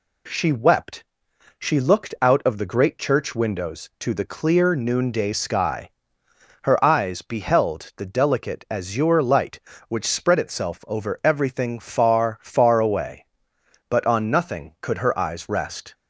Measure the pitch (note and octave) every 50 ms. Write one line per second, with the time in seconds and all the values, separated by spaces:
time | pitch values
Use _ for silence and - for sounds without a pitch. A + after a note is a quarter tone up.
0 | _ _ _ _ _ - - - - E3 C#3+ A2+ A2+ E3 D#3+ - - - - -
1 | _ _ _ _ _ _ _ _ _ _ _ _ - - D#3+ C#3 B2+ C#3 G3 G#3+
2 | - - - - B2 B2+ C3 C#3+ - C3 A2 G2+ G2+ F2+ - A#2 C3+ - - -
3 | - - C#3 D3 C#3+ - - A#2 A#2 A2 G2+ F2+ F2 E2 D#2+ - - - _ _
4 | - B2+ G#2+ G2 G2 _ - - - D#3+ E3+ F3 F3+ F3+ F3 C#3+ A#2 A#2+ B2 B2
5 | B2+ B2+ A2+ A#2 G2+ G2+ G#2+ - - - A2+ G2+ F2+ D#2 C2 A1 - - _ _
6 | _ _ _ _ _ _ _ _ _ _ _ _ - C#3 C3 - - D3 D#3+ C3+
7 | G#2 F#2 F#2 - - _ A#2 G#2+ F#2 - D#3 E3 A2 E2+ D#2 D#2+ - - _ -
8 | G2+ F#2+ - B2 C#3 D3+ C3+ A#2 - G#2+ F2 - - _ G#2+ G2+ F2+ F#2 G2 A#2+
9 | D3+ E3 E3 D#3+ C3+ A#2+ C3+ B2+ E2+ - - - _ - - - _ _ A2+ A2
10 | - - - - _ F3 F3+ E3 - - - - G2+ F2 E2+ - - - A2 A2
11 | G2+ G#2+ - - - D#3 D3+ C#3+ C#3+ C3 - - B2 A#2+ A#2+ A2+ - - - -
12 | A#2+ A2+ A2+ A2+ A2+ A2+ A2 _ _ - - C3+ B2 A#2 A#2 A2+ A2 A2 G#2 F#2
13 | C2+ B1 A#1+ - _ _ _ _ _ _ _ _ _ _ _ _ _ _ B2 A#2+
14 | - A#2 A#2 A2 A2 G#2+ B2+ E3+ E3+ - A2 E2 D2 E2 _ _ - - A#2 F2+
15 | B2+ B2 - - F#2 D#2+ E2+ E2+ - - G#2 F#2 D2+ - - - _ - - _
16 | _